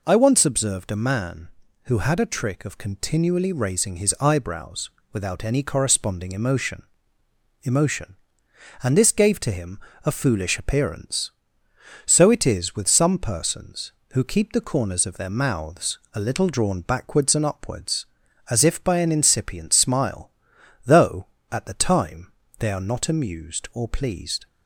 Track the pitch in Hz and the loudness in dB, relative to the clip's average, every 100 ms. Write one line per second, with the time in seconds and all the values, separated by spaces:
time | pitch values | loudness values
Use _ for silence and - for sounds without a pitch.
0 | - 208 269 262 156 110 107 95 - 104 | 4 6 6 6 4 0 -4 -6 -6 -4
1 | 120 131 87 82 82 - _ _ - 117 | -2 -2 -4 -12 -18 -20 _ _ -2 0
2 | 90 170 233 - 113 90 101 - 104 98 | 0 0 -2 -4 -6 -6 -12 -10 -10 -8
3 | - 156 170 180 185 165 101 92 - 87 | -4 0 0 0 -2 -2 -2 -2 -6 -2
4 | 101 - 143 151 113 82 - - - _ | -4 0 2 2 -2 -10 -10 -12 -14 _
5 | _ 107 95 90 110 127 139 139 135 - | _ -8 -6 -6 -4 -4 -2 -2 0 0
6 | 110 90 90 95 123 135 - - _ _ | 0 -6 -8 -4 -2 0 -2 -10 _ _
7 | _ _ _ _ _ _ - 131 151 - | _ _ _ _ _ _ -2 0 0 -2
8 | - - _ _ _ _ - - 127 151 | -10 -20 _ _ _ _ -20 -6 2 4
9 | 226 - 208 202 - 90 87 98 - - | 4 6 2 2 -4 -6 -8 -14 -18 -6
10 | 156 - 143 107 90 - - 139 117 - | -6 0 0 0 -2 -4 -2 -2 -2 -6
11 | - - - _ _ _ _ _ - - | -8 -8 -8 _ _ _ _ _ -20 -12
12 | - - 185 233 139 95 87 - 98 - | 6 8 10 8 2 0 -2 -4 2 4
13 | 170 190 - 85 - - - - - _ | 4 2 -2 -4 -6 -8 -10 -14 -16 _
14 | _ 127 131 202 196 240 - 147 104 90 | _ -4 0 -2 0 -4 -2 -2 -2 -2
15 | 101 - 95 107 135 87 78 90 - - | -4 -4 -6 -2 -2 -2 -6 -8 -8 -8
16 | _ 110 104 135 190 127 101 92 - 123 | _ -6 -2 0 0 0 0 -2 -2 -4
17 | - 151 135 151 151 - - - - - | 0 0 2 0 0 -4 -12 -12 -8 -8
18 | - _ _ _ - 117 160 - - 175 | -8 _ _ _ -2 2 2 2 -2 0
19 | 170 156 147 - - 87 80 - - 127 | 2 2 2 2 -4 -12 2 2 4 0
20 | 117 - - _ _ _ - _ 117 165 | -2 -6 -18 _ _ _ -20 _ 6 6
21 | 107 87 - _ _ 113 - - - 180 | 6 -2 -14 _ _ -10 -10 -10 0 0
22 | 87 82 87 _ _ - 113 95 95 123 | 0 -10 -20 _ _ -6 -4 -4 -6 -4
23 | - 160 117 82 78 - - 120 117 - | -4 -4 -4 -8 -10 -12 -10 -10 -6 -4
24 | 135 82 - - - _ | -4 -6 -8 -10 -10 _